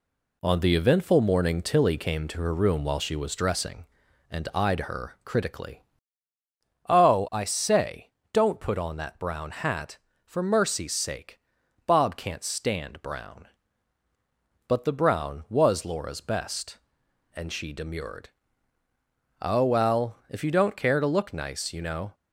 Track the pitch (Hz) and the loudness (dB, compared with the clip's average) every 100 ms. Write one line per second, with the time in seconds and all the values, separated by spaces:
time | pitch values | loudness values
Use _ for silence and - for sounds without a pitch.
0 | _ _ _ _ 87 87 87 82 92 180 | _ _ _ _ 2 4 4 4 6 4
1 | - 170 104 92 85 85 - 151 117 78 | 4 4 6 4 4 0 2 2 4 2
2 | - 80 78 85 85 82 101 80 71 71 | -2 -2 -4 -4 -2 2 2 2 0 -2
3 | - 78 71 - 90 87 - - - _ | -2 -4 -4 -2 -2 0 -4 -10 -20 _
4 | _ _ _ 82 78 - 101 87 - - | _ _ _ -8 -4 -2 0 0 -4 -8
5 | - - - 120 - - - - _ _ | -10 -14 -4 -2 -2 -8 -14 -14 _ _
6 | _ _ _ _ _ _ _ _ - 175 | _ _ _ _ _ _ _ _ 4 8
7 | 170 101 101 107 101 - - 214 69 50 | 8 6 0 -4 -4 -4 2 2 2 -8
8 | - _ _ 220 220 - - 92 85 78 | -20 _ _ 2 2 2 -4 -2 -2 -6
9 | 76 _ 90 78 78 - 156 87 73 - | -8 _ -6 -6 -8 -6 -4 -4 -8 -16
10 | _ _ _ 175 185 220 196 - 110 - | _ _ _ -4 0 2 0 -2 -4 -4
11 | - 65 - - _ _ _ _ - 165 | -4 -8 -12 -20 _ _ _ _ 2 4
12 | 123 - 101 82 - - 123 95 73 - | 4 -2 -8 -8 -8 -4 -2 -4 -6 -12
13 | - 69 53 - 90 _ _ _ _ _ | -10 -10 -10 -20 -20 _ _ _ _ _
14 | _ _ _ _ _ _ _ 123 - 135 | _ _ _ _ _ _ _ -2 0 0
15 | 165 87 71 73 - 117 151 90 90 80 | 0 0 -4 -10 -4 4 4 2 -4 -8
16 | 71 82 - 107 - - - - _ _ | -8 -10 -6 -6 -4 -10 -12 -18 _ _
17 | _ _ _ - 85 - 80 73 80 80 | _ _ _ -12 -10 -8 -10 -8 -8 -8
18 | 64 50 - _ _ _ _ _ _ _ | -8 -12 -18 _ _ _ _ _ _ _
19 | _ _ _ _ - 117 127 120 113 113 | _ _ _ _ -2 2 4 4 4 2
20 | 120 - _ - 151 175 202 - 123 143 | 0 -8 _ -6 0 2 0 0 2 2
21 | 147 170 202 80 71 69 - 82 82 80 | 2 0 -2 -8 -6 -8 -8 -6 -6 -6
22 | 104 _ _ | -8 _ _